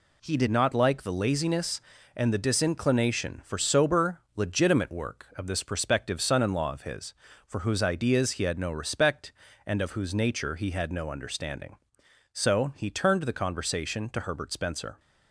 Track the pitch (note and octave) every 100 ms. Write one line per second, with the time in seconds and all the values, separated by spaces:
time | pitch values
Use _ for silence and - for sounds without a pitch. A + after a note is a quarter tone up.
0 | _ _ - D3 B2 A#2 B2+ A#2+ B2+ C#3
1 | G2+ F2+ G#2+ C#3+ E3 E3+ E3+ - - -
2 | - - A#2+ G#2+ B2+ B2 D#3 E3+ D3 A#2+
3 | A#2+ A#2 - - - G2+ - C#3+ D3+ F3
4 | E3+ F3 _ - G2 A#2+ F3 D3+ F2 E2+
5 | C2+ - - - F#2 F#2 - G2+ - A2
6 | - F2 - C3 A2 F#2 D2+ C#2+ - A1
7 | - _ - - _ G#2 G#2 G#2 G2 F2
8 | A#2+ B2+ B2+ - F#2 E2+ F2+ D#2 - -
9 | D3+ C#3+ - _ - - - G#2 F#2 A2
10 | F#2 G#2 A#2 A2+ C#2+ E2 G2 F2+ E2 F2
11 | D#2 C#2 C2 - D#2 C2+ G1+ - _ _
12 | _ _ _ - - G2+ C#3 - G#2 -
13 | F#3+ F#3+ C3+ - F#2+ E2+ E2 F2+ D#2 A2
14 | A2 A#2 - D#2 - - F2+ D#2 G#1+ -
15 | _ _ _